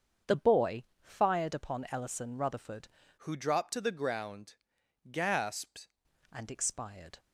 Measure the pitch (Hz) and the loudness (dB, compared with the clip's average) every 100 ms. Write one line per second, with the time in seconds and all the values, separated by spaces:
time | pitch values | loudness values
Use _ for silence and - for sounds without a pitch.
0 | _ _ - 170 233 196 110 113 - _ | _ _ 0 4 8 8 6 -2 -12 _
1 | - - 196 180 160 156 - 127 131 131 | -20 2 4 4 0 -4 -4 -6 -4 -4
2 | 123 - 120 123 139 123 - 110 - _ | -4 -6 -6 -2 -2 -2 -10 -14 -14 _
3 | _ _ - 156 139 151 - 247 214 165 | _ _ -8 -4 0 0 0 -2 -4 0
4 | 139 113 107 101 104 - _ _ _ _ | 0 0 -4 -10 -16 -20 _ _ _ _
5 | 127 139 185 180 107 - - - - _ | -8 -2 0 2 0 -4 -12 -16 -20 _
6 | _ _ _ - 113 131 - - 110 101 | _ _ _ -12 -10 -4 -4 -4 -10 -12
7 | 82 - _ | -18 -18 _